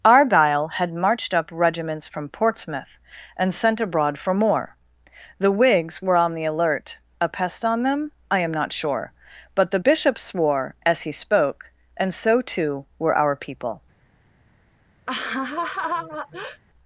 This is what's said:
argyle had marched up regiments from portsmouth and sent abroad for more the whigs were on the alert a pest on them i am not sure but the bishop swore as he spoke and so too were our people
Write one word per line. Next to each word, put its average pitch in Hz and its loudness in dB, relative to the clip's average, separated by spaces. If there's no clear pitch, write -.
argyle 175 6
had 175 -4
marched 185 -2
up 165 0
regiments 165 -2
from 147 -8
portsmouth 160 -4
and 185 0
sent 226 0
abroad 160 0
for - -2
more 196 0
the 196 2
whigs 196 2
were 185 2
on 170 2
the 160 -6
alert 156 -2
a 170 0
pest 180 -4
on 226 0
them 285 -2
i 196 2
am 170 -2
not 156 -4
sure 135 -4
but 190 2
the 196 0
bishop 262 2
swore 147 -2
as 170 2
he 156 -6
spoke - 0
and 190 0
so 226 2
too 147 -4
were 160 0
our 147 2
people 127 -8